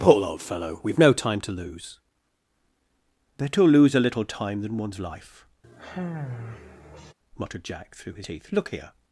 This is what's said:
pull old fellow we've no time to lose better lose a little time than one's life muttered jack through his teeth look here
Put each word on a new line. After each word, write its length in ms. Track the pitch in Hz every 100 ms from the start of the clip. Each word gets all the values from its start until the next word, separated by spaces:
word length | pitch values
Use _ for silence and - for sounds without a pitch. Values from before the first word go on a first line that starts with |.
pull 240 | 185 107
old 160 | 90 80
fellow 380 | - 85 82 82
we've 160 | 107 104
no 160 | 151
time 260 | 123 120 104
to 100 | -
lose 480 | 90 85 78 - - _ _ _ _ _ _ _ _ _ _ _ _ _ -
better 240 | 143 202
lose 320 | 175 147 143
a 60 | 135
little 260 | 120 117
time 360 | 107 - 101 104
than 140 | 107
one's 220 | 113 107 98
life 480 | 90 78 - - _ _ - - - 185 175 165 139 120 117 113 - - - - - _ _ -
muttered 260 | 107 90
jack 300 | - 82 -
through 200 | - -
his 140 | 104
teeth 280 | 98 76 -
look 200 | 202 -
here 220 | 82 73 _ _